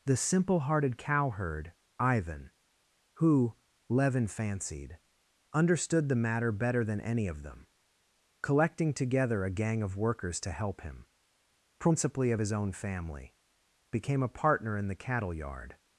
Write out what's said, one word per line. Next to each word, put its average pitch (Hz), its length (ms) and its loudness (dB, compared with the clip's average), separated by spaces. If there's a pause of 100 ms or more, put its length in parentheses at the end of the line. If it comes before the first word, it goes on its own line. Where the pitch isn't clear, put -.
The 131 120 4
simple 185 440 2
hearted 143 360 2
cowherd, 98 760 -2 (260)
Ivan, 82 500 0 (640)
who, 139 400 4 (320)
Levin 127 400 2
fancied, 85 720 -6 (560)
understood 165 560 2
the 135 60 2
matter 117 360 2
better 120 320 0
than 107 160 -2
any 113 280 -2
of 76 160 -6
them, 71 240 -14 (760)
collecting 151 540 2
together 120 500 0
a 95 60 0
gang 110 320 0
of 98 140 -4
workers 101 440 -2
to 98 100 -6
help 98 300 -6
him, 65 240 -12 (720)
principally 135 540 2
of 110 80 2
his 110 160 0
own 104 180 0
family, 80 640 -8 (560)
became 135 320 0
a 120 60 -2
partner 113 480 0
in 101 100 -2
the 95 80 -2
cattle 113 380 -4
yard. 69 420 -10 (220)